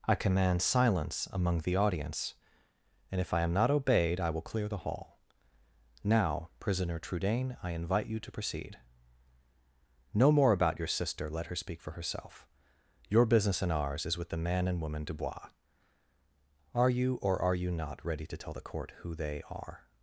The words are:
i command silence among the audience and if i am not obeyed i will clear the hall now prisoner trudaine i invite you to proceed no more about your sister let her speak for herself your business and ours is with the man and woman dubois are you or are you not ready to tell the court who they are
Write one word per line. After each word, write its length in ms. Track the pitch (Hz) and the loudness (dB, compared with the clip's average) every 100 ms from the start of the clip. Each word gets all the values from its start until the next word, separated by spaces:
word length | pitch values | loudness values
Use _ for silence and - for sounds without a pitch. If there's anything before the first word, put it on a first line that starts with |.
i 100 | - | 0
command 480 | 101 101 95 92 90 | 2 4 4 4 4
silence 640 | - 127 127 90 78 - - | 2 4 4 2 0 -6 -4
among 280 | 95 87 85 | 0 2 2
the 160 | 90 | 2
audience 580 | 90 104 85 73 - - - _ _ _ _ _ _ _ | 2 2 0 -4 -6 -8 -12 _ _ _ _ _ _ _
and 100 | 95 | -2
if 140 | 90 | 0
i 60 | 85 | 0
am 120 | 85 | 2
not 160 | 90 120 | 2 2
obeyed 500 | 147 135 104 82 87 | 2 4 4 2 0
i 120 | 82 | -2
will 100 | 80 | -2
clear 260 | - 110 104 | -4 -4 -4
the 140 | 98 | -4
hall 380 | - 82 - _ _ _ _ _ _ _ _ - | -4 -8 -12 _ _ _ _ _ _ _ _ -4
now 460 | 101 110 87 76 82 _ | 2 2 2 -2 -6 _
prisoner 380 | - 95 87 82 | -2 0 0 -2
trudaine 580 | - 87 95 117 131 - | -4 -2 0 0 -4 -6
i 100 | 90 | -6
invite 360 | 82 82 98 117 | -4 0 0 0
you 120 | 110 | -6
to 100 | - | -6
proceed 480 | - - - - 98 - _ - _ _ _ _ _ _ _ _ _ _ | -8 -6 -6 -8 -14 -20 _ -20 _ _ _ _ _ _ _ _ _ _
no 200 | 104 139 | 4 6
more 220 | 147 135 | 6 4
about 260 | 92 85 - | 4 2 2
your 80 | 82 | -4
sister 420 | - 85 - 76 | -4 -4 -4 -6
let 180 | 82 82 | -4 -6
her 80 | |
speak 260 | 87 - 82 | -8 -8 -10
for 100 | - | -10
herself 560 | 82 85 - - - - _ _ _ _ _ _ | -8 -8 -8 -10 -20 -20 _ _ _ _ _ _
your 180 | 107 117 | 4 6
business 340 | 113 101 92 | 4 4 0
and 100 | 90 | 0
ours 360 | 78 71 71 82 | 0 0 -2 -4
is 100 | 82 | -4
with 120 | 85 | -4
the 80 | 82 | -2
man 300 | 85 90 92 | 0 0 0
and 140 | 87 | 0
woman 220 | 78 76 | -2 -4
dubois 460 | 76 76 71 - - _ _ _ _ _ _ _ _ _ _ _ _ | -4 -4 -4 -6 -16 _ _ _ _ _ _ _ _ _ _ _ _
are 160 | 120 127 | 2 2
you 280 | 123 127 123 | 4 0 0
or 220 | 95 92 | 0 2
are 140 | 92 92 | 2 2
you 160 | 90 | 0
not 320 | 85 73 - | -2 -4 -6
ready 220 | - 76 78 | -4 -4 -6
to 100 | 76 | -8
tell 160 | - | -8
the 80 | 78 | -10
court 320 | - 80 69 - | -8 -8 -8 -10
who 180 | 85 82 | -8 -4
they 260 | 76 73 - | -4 -6 -8
are 380 | - - - _ _ | -10 -10 -14 _ _